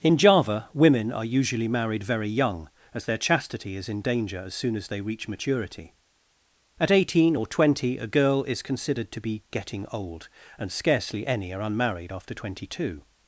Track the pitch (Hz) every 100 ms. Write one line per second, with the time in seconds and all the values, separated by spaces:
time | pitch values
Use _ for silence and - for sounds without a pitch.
0 | 160 160 196 190 113 107 - 139 156 127
1 | 107 110 113 131 127 117 110 120 113 110
2 | 101 113 107 110 127 87 78 _ _ 120
3 | - 113 - 160 - 120 104 95 92 104
4 | 127 120 104 95 95 - 127 107 - 101
5 | 101 113 - 95 - 131 95 - 80 _
6 | _ _ _ _ _ _ _ _ 160 196
7 | 180 170 165 143 110 - 151 139 123 120
8 | 113 147 139 139 131 117 - 127 - 120
9 | 110 117 113 107 _ 113 - 101 - 113
10 | 92 82 - _ - - 98 - 165 131
11 | - 104 120 120 90 95 107 107 123 90
12 | 87 95 - - 104 95 104 - 139 76
13 | _ _